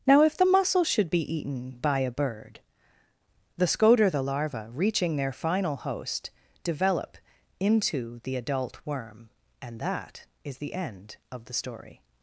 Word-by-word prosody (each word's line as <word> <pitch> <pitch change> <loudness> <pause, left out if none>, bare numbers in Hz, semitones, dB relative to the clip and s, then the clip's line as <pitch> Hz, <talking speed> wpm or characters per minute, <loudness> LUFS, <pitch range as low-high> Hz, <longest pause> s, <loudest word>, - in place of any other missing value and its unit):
Now, 280 +2 +9
if 310 0 +4
the 370 - +5
mussel 375 -1 +5
should 210 - +2
be 165 -1 0
eaten 130 -5 -6
by 140 -2 +1
a 130 -1 0
bird 120 -4 -5 1.0
the 180 - +4
Scoter 220 +2 +6
the 145 -6 -1
larvae 135 -5 -3
reaching 175 - +1
their 135 -1 -1
final 165 +2 -1
host - - -5 0.3
develop 175 +2 -1 0.4
into 155 - +1
the 130 0 -4
adult 130 0 -3
worm, 115 -6 -8 0.3
and 120 -3 -11
that - - -5 0.2
is 135 -3 -8
the 145 +3 -7
end 110 - -7 0.2
of 125 -2 -11
the 125 - -14
story. - - -6
145 Hz, 150 wpm, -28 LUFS, 125-190 Hz, 1.0 s, Now